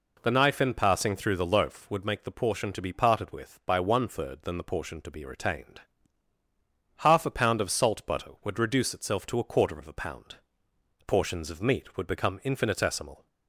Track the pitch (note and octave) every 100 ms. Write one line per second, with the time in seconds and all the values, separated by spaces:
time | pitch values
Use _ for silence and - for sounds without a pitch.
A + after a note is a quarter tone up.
0 | _ _ A#2+ B2+ C#3+ - C3+ A#2 G2+ F2+
1 | A2 G2 A2 F#2 F2 G#2 - - - G2+
2 | G2+ G2+ - - A#2+ G2 G#2+ F#2+ F#2 -
3 | A#2+ A2 F2+ - - - - F#2 F#2 A#2+
4 | A#2 - C#2 C#2 - F2 - F2 D2 D#2+
5 | D2 D#2 C2+ - G2+ D2+ - - - _
6 | _ _ _ _ _ _ _ _ _ _
7 | D3+ E3 C#3+ - A#2 A2+ F#2+ - B2 G2+
8 | - C#2+ - - G#2 F#2+ A2+ C3 A#2+ -
9 | - G2+ - A#2+ - - F#2+ D#2 D2+ -
10 | E2 B1 A1 - _ _ _ _ _ _
11 | - G2+ - F2 D#2+ E2 A2+ C3 - -
12 | F2 F#2 G#2 G2 C3+ C3+ A2+ F#2 F#2 -
13 | - - _ _